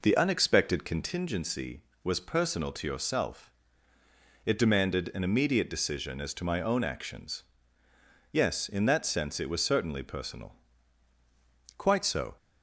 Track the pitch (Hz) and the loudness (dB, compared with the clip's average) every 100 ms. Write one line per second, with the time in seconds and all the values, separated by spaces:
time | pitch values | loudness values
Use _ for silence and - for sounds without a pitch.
0 | 104 120 120 87 - 104 - 85 - 82 | 6 4 4 2 4 4 4 -2 0 -4
1 | - 175 175 95 78 - 64 60 _ _ | -2 -4 -2 -4 -4 -6 -8 -10 _ _
2 | 90 90 - 160 170 - 73 - 76 67 | -2 -2 -2 -2 0 -2 -4 -4 -4 -4
3 | - 127 69 - - _ _ _ _ _ | -2 -2 -4 -6 -20 _ _ _ _ _
4 | _ _ _ _ - 104 113 101 95 90 | _ _ _ _ -2 4 6 6 4 2
5 | 85 98 92 113 143 123 87 80 - 71 | -2 -2 0 2 2 2 0 -4 -4 -4
6 | 69 67 73 - 87 85 101 123 85 64 | -6 -6 -8 -4 -2 0 0 0 -2 -6
7 | - - - - _ _ _ _ _ _ | -10 -12 -12 -12 _ _ _ _ _ _
8 | _ _ _ 151 110 - - 98 110 151 | _ _ _ 2 2 0 -4 0 2 2
9 | - - 73 - 71 85 - 139 87 67 | 0 -2 -2 -4 -4 -2 0 0 0 -6
10 | 64 71 62 - 50 - _ _ _ _ | -8 -10 -10 -12 -16 -18 _ _ _ _
11 | _ _ _ _ _ _ - - 196 196 | _ _ _ _ _ _ -20 0 4 4
12 | - 78 58 - _ _ | 2 -2 -4 -8 _ _